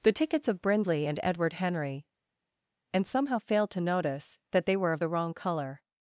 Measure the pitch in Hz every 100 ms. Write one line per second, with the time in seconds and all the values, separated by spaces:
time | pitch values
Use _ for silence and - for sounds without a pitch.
0 | - - 311 311 247 190 196 208 190 156
1 | 147 147 180 175 165 165 180 175 143 135
2 | - _ _ _ _ _ _ _ _ 185
3 | 196 254 285 240 - 208 208 185 170 180
4 | 160 135 - - _ 185 170 190 180 156
5 | 165 170 170 160 190 165 135 139 _ _